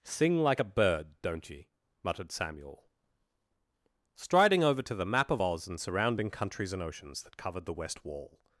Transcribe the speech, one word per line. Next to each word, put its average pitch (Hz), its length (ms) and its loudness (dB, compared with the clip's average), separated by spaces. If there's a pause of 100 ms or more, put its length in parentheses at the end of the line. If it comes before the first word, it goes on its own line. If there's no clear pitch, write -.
"Sing 165 380 2
like 139 200 4
a 123 60 2
bird, 85 560 2
don't 82 280 -6
ye?" 73 180 -16 (380)
muttered 87 260 -4
Samuel 73 540 -10 (1300)
striding 190 480 6
over 139 180 4
to 120 140 -6
the 95 100 0
map 123 240 0
of 120 140 2
Oz 85 260 0
and 87 140 -8
surrounding 107 480 0
countries 98 460 -6
and 92 80 -6
oceans 78 400 -10
that - 160 -20
covered 87 260 -8
the 85 80 -6
west 80 320 -8
wall. 73 380 -12 (180)